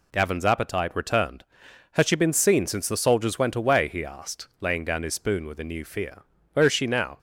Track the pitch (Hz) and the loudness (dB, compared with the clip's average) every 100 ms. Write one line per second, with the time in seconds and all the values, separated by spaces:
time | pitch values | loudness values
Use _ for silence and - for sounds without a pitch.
0 | _ 98 92 90 98 117 - 92 87 - | _ 0 0 2 2 2 0 -2 -2 -4
1 | - 117 76 67 _ _ - - _ - | 0 0 0 -6 _ _ -20 -20 _ 0
2 | 151 160 160 151 - 170 95 104 - 107 | 2 2 2 4 4 4 2 -4 -4 0
3 | 127 120 113 - 127 120 117 135 76 87 | 2 4 2 0 -2 0 2 2 2 -4
4 | 71 69 - - - _ 92 85 82 82 | -8 -10 -14 -14 -16 _ -4 -2 -2 -4
5 | 82 - 110 95 78 76 80 82 76 - | -4 -4 -2 -2 -4 -10 -8 -8 -8 -8
6 | 80 - _ _ _ - 147 - 127 123 | -8 -10 _ _ _ 2 4 4 0 0
7 | 73 71 | -2 -6